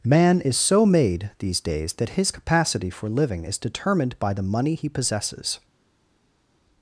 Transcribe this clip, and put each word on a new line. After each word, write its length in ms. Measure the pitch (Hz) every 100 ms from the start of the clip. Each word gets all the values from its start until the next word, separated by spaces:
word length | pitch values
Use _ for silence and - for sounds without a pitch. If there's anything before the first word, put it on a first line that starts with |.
"Man 380 | 117 151 175 180
is 160 | 135 123
so 260 | - 196
made 460 | 220 175 113 87 101 _
these 220 | 98 90
days 340 | - 78 80
that 240 | - 117 -
his 140 | 196
capacity 600 | - - 165 156 104 92
for 200 | - 107
living 360 | 117 147 87
is 140 | 82 -
determined 580 | 120 - 190 190 127 -
by 120 | 101
the 140 | 98 95
money 280 | 110 143
he 160 | 160 151
possesses." 720 | 139 123 107 - - - - _ _ _ _ _ _ _ _ _ _ _ _